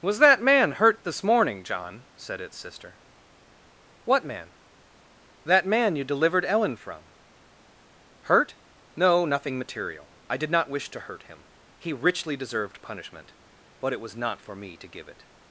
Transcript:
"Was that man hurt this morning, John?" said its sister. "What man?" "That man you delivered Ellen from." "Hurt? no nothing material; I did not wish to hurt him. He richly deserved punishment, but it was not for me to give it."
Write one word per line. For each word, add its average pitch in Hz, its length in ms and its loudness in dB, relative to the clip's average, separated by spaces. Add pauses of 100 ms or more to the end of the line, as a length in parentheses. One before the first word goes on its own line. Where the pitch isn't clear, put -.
"Was 208 160 0
that 277 240 8
man 254 320 4
hurt 220 300 4
this - 180 -6
morning, 165 420 2
John?" 92 520 -8
said 95 260 -10
its 87 160 -12
sister. - 460 -16 (1000)
"What 240 220 2
man?" 95 280 -10 (880)
"That 185 240 2
man 214 280 2
you 139 80 -2
delivered 156 400 2
Ellen 175 320 2
from." 82 360 -14 (1080)
"Hurt? 226 340 2 (400)
no 175 300 4
nothing 139 340 -4
material; 87 500 -10 (180)
I 131 100 -4
did 147 120 -4
not 165 220 0
wish 139 200 -6
to 117 100 -10
hurt 92 220 -14
him. 78 260 -20 (280)
He 165 160 -8
richly 147 420 0
deserved 117 460 -6
punishment, 87 540 -14 (440)
but 131 140 -2
it 113 60 -6
was 107 160 -12
not 117 260 -4
for 104 140 -14
me 95 200 -12
to 87 120 -20
give 80 200 -16
it." - 180 -20 (240)